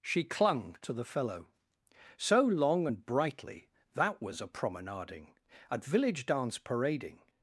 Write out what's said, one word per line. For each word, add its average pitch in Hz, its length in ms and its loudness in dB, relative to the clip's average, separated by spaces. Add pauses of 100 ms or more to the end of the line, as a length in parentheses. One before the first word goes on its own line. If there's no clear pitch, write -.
She - 220 0
clung 143 580 2
to - 120 -6
the 120 120 -4
fellow 101 420 -4 (680)
so 233 240 6
long 170 460 4
and 117 200 -2
brightly! - 640 -2 (260)
That 196 260 0
was 95 200 -6
a 101 60 -6
promenading! 90 880 -6 (360)
At 117 140 -4
village 190 420 0
dance 131 320 -2
parading! 123 640 -2 (220)